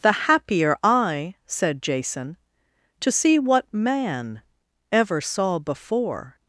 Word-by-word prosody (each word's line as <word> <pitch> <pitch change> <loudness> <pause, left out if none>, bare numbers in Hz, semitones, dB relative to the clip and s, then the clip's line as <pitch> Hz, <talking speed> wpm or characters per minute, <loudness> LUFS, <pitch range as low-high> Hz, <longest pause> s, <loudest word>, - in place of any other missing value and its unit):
'The 215 - +6
happier 205 - +2
I,' 190 -7 +2
said 150 -8 -2
Jason, 140 +2 -4 0.6
'to 260 - +1
see 315 +4 +5
what 260 -2 +3
man 210 - -3 0.5
ever 210 -8 +2
saw 185 +1 -2
before. 150 - -5
190 Hz, 110 wpm, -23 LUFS, 145-245 Hz, 0.6 s, The